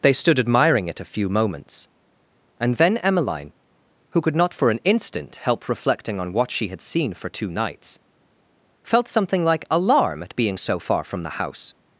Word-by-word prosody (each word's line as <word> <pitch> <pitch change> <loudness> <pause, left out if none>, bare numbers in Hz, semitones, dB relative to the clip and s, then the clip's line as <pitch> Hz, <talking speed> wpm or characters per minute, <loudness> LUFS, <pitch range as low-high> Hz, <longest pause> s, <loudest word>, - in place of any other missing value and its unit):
They 140 - +7
stood 150 +1 +4
admiring 120 - +4
it 85 - -7
a - - -9
few 100 -3 -3
moments; 105 -2 -2 0.7
and 120 +1 +1
then 180 +7 +5
Emmeline, 170 - 0 0.6
who 170 - +3
could 160 -1 0
not 175 +1 +3
for - - +3
an 115 +1 0
instant 200 - 0
help - - -2
reflecting 100 -3 -1
on 90 0 -5
what 125 +3 +1
she 110 - -1
had 95 - -11
seen 150 - -2
for 85 - -9
two - - -5
nights, - - -4 0.8
felt 235 +2 +2
something 190 -7 +1
like 165 -1 +2
alarm 160 - +3
at 85 - -16
being 105 -6 0
so 90 - -1
far - - -1
from 85 - -7
the 80 - -6
house. - - -3
125 Hz, 185 wpm, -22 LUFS, -, 0.8 s, They